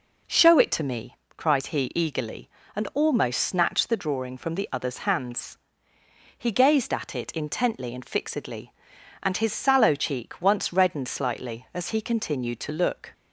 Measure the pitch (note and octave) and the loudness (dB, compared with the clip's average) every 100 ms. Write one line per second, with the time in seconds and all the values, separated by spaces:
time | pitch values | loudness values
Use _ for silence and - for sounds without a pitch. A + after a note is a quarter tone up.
0 | _ _ _ - E4 E4 - - C#3+ A#2+ | _ _ _ 4 6 6 4 0 -2 -4
1 | A#2 _ _ - D#3+ C#3 - D3+ C3 - | -6 _ _ -4 0 0 0 -2 -2 -2
2 | D#3+ B2+ A2+ - - _ - - G#3+ C#4+ | -2 -2 -4 -8 -14 _ -10 -6 -4 0
3 | D#4 B3 B2 - - F3+ E3+ - - A3 | 2 4 2 0 -2 0 0 0 -2 -2
4 | D#3 C3+ B2+ C3 E3 E3 G3+ B2+ B2+ - | 0 -2 -4 -6 -4 -4 -4 -4 -4 -4
5 | - E3+ B2 A#2+ - - _ _ _ _ | -2 -2 -2 -8 -12 -20 _ _ _ _
6 | _ _ - _ A#3+ G3 C4 D4+ - B2 | _ _ -20 _ -2 4 6 4 2 -4
7 | - B2+ A#2 D#3+ D3+ - A#3+ - B2 B2 | -4 -6 -6 -6 -6 -2 -2 -2 -6 -8
8 | - - - D3 C3 A2+ A#2+ _ _ - | -4 -4 -4 -8 -8 -10 -12 _ _ -20
9 | - - F#3+ F#3 A3 - - C4+ G3+ C#3+ | -20 -8 -6 -2 -2 0 2 4 4 2
10 | - C3 - - F#3 G#3+ - F3 F#3 F#3 | -2 -4 -6 0 2 2 0 2 2 2
11 | - - C3 - B2+ A#2 - F3+ - A3 | -6 -2 -2 -2 -6 -8 -8 -8 -2 -4
12 | - A#3 - C3+ A#2+ A#2 - D3+ E3+ - | 0 -2 0 -2 -2 -4 -4 0 0 0
13 | - - _ | -14 -20 _